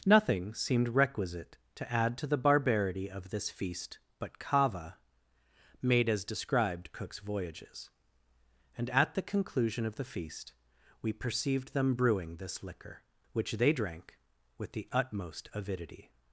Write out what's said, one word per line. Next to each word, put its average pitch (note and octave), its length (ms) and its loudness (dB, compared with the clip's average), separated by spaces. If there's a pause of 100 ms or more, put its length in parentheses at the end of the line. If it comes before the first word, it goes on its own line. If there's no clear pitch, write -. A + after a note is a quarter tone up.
Nothing A#2+ 500 6
seemed A#2+ 340 2
requisite A2 680 0 (180)
to - 160 -8
add A#2+ 260 2
to C#3+ 100 -6
the C#3+ 100 2
barbarity A2 720 4
of F#2+ 200 -8
this - 200 -4
feast - 500 -6 (180)
but - 200 -10
kava, G#2 600 0 (840)
made A#2+ 260 4
as G#2+ 160 2
described G2+ 680 -2
Cook's - 280 -10
voyages, G2 680 -6 (880)
and A#2+ 120 -2
at B2+ 260 0
the - 80 0
conclusion A#2 600 0
of A2 120 -4
the F#2+ 80 -6
feast - 480 -8 (500)
we A2 100 -2
perceived C3 600 -2
them C3+ 220 4
brewing G2 420 2
this F#2 260 -8
liquor, - 400 -12 (300)
which A2 200 -2
they A#2+ 200 4
drank F2+ 460 -6 (380)
with - 160 -8
the G#2+ 200 -8
utmost G#2+ 600 -4
avidity. F#2 580 -8 (220)